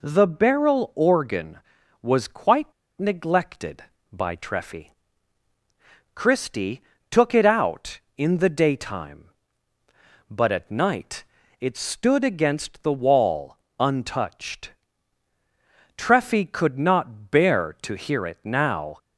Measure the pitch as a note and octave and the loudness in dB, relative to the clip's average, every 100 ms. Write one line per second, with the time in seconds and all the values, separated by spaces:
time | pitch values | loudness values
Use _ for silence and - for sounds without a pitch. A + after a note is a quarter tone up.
0 | D3 D#3+ G3 D#3 A3+ C#4 D4 C4+ - - | 0 4 2 4 2 4 2 0 -2 0
1 | D#3+ F3 B2 F#2+ D#2+ D2+ _ _ _ _ | 4 4 2 -4 -6 -16 _ _ _ _
2 | A#2 C3 - - - C4 D4+ _ _ - | 0 0 0 -2 2 2 0 _ _ -6
3 | G3+ F3+ D#3+ F3+ F3 - D#2 - - _ | -4 -4 0 0 0 -12 -12 -12 -20 _
4 | _ F#2 F2+ F2 - F#2+ - E2 D2+ _ | _ -6 -6 -6 -6 -8 -6 -16 -16 _
5 | _ _ _ _ _ _ _ _ _ _ | _ _ _ _ _ _ _ _ _ _
6 | _ - - C4 - A2+ F#2+ B2 _ _ | _ -2 0 0 -4 -6 -6 -8 _ _
7 | _ A3+ A#3+ A#3 G#3 A3 F#2 D2+ - - | _ 2 4 4 4 2 -2 -4 -16 -18
8 | _ - D3+ F3 F3+ D3 D#3 C#3 - G2 | _ -4 -2 2 0 2 0 0 -8 -10
9 | D2 D2 _ _ _ _ _ _ _ _ | -10 -16 _ _ _ _ _ _ _ _
10 | _ _ _ G#2+ A#2 F#2 - G#2+ F#3+ A2+ | _ _ _ -2 0 0 -4 -2 -2 -2
11 | - - _ _ _ _ C3 - - - | -10 -18 _ _ _ _ -8 -8 -12 -2
12 | A#3+ C#4 C4 F3 D3+ D3+ - - D#3 C#3 | 0 2 0 0 -2 -2 -8 -6 -4 0
13 | B2+ C#3 G#2 D#2 C#2 _ _ - C3+ C3+ | 4 4 4 -2 -8 _ _ -2 -2 0
14 | A#2 C3 G#2 _ - - - _ _ _ | -4 -6 -6 _ -14 -14 -18 _ _ _
15 | _ _ _ _ _ _ _ _ _ - | _ _ _ _ _ _ _ _ _ -10
16 | - B3 A#3+ A3 F#3+ - D#3+ C3 E3 F#3 | 4 4 4 -2 -2 -2 -2 0 2 2
17 | B2+ G#2+ G#2 D3 F#3 A2+ D#2 - - G2+ | 0 -16 0 2 4 2 -2 -8 -12 -10
18 | - C#3 F2 E2 G#2 B2+ D3 F2 D2+ D2+ | -4 -4 -4 -8 -4 -2 -2 -2 -8 -14
19 | _ | _